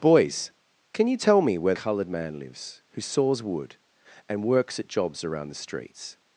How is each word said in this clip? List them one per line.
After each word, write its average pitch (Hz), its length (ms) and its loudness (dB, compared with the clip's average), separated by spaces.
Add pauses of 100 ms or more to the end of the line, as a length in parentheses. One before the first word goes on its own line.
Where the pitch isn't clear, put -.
"Boys, 147 500 4 (440)
can 220 100 2
you 254 100 0
tell 208 260 6
me 104 180 2
where 92 160 2
colored 98 380 -2
man 80 280 -6
lives - 520 -16
who - 100 -12
saws 135 420 0
wood, 82 360 -6 (500)
and 104 160 -4
works 127 340 2
at 113 100 -8
jobs 87 360 -2
around 78 240 -6
the 71 160 -14
streets?" - 540 -12 (180)